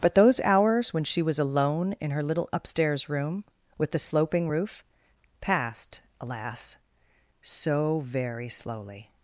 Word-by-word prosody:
But 175 - +3
those 230 +6 +8
hours 220 +5 +3
when 160 -1 -1
she 170 +4 +1
was 160 -2 +1
alone 145 +6 0
in 150 -1 -4
her 150 +1 -2
little 160 +3 -2
upstairs 155 -4 +1
room 150 +7 -4 0.3
with 155 -1 -2
the 165 - 0
sloping 160 +3 +3
roof 165 +8 -4 0.6
passed, - - -1 0.2
alas! - - -6 0.6
so 155 - +2
very 120 -2 -5
slowly. 110 -3 -5
155 Hz, 135 wpm, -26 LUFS, 140-175 Hz, 0.6 s, those